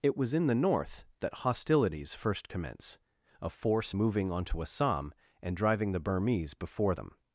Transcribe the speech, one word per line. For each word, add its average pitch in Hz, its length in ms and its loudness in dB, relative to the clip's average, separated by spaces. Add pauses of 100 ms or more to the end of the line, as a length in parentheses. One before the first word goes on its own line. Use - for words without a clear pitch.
It 143 140 2
was 127 160 0
in 160 140 2
the 120 80 6
north 127 500 0 (140)
that - 260 -6
hostilities 120 680 2
first - 340 -2
commence, - 480 -6 (420)
a - 100 -4
force 110 460 0
moving 101 400 2
onto 87 300 -2
Assam 78 500 0 (300)
and 90 160 -4
driving 107 340 2
the 92 80 0
Burmese 92 540 0
before 95 400 -2
them. 52 240 -6 (180)